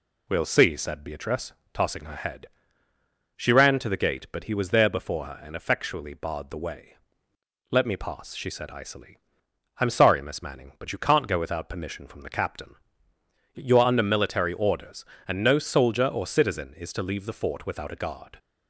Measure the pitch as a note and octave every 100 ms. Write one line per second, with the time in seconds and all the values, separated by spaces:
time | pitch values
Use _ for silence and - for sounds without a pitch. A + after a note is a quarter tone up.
0 | _ _ _ F#2 D#2 - G#2+ D2 - D2+
1 | C#2+ D2+ - B2+ - _ _ - F2+ -
2 | - F2+ - C#2 - _ _ _ _ _
3 | _ _ _ _ - A#2+ C#3 C3+ A2+ F#2+
4 | F2+ C2+ - E2+ - G#2 F2+ A2+ G#2+ F2+
5 | - G#2 D2 C#2 D2+ E2 - B2+ - E2
6 | D2 D2 D#2+ D2 C#2+ D#2 E2 D#2 E2 _
7 | _ _ _ _ _ _ _ B2+ B2+ F#2+
8 | - D2+ - - F#2+ - D2+ D2 C2+ -
9 | - _ _ _ _ _ _ - A#2+ -
10 | C3+ D2+ C#2+ - D2 C2+ C2+ _ - -
11 | - D3 A#2 F2+ E2 E2 - F2 D#2 -
12 | C#2+ D2+ C#2 - F2+ - - - _ _
13 | _ _ _ _ _ - C3 B2 B2 B2
14 | G#2 G#2 G2+ G#2 F2 F2+ G#2 E2+ - -
15 | - - - F#2 A2+ D3 - D3 B2 A2
16 | C3+ B2 F2+ - B2 D#2+ C#2 D2 E2 -
17 | F#2 G2+ G2+ - F#2 C#2+ - E2 D2+ F2
18 | E2 C#2 - - _ _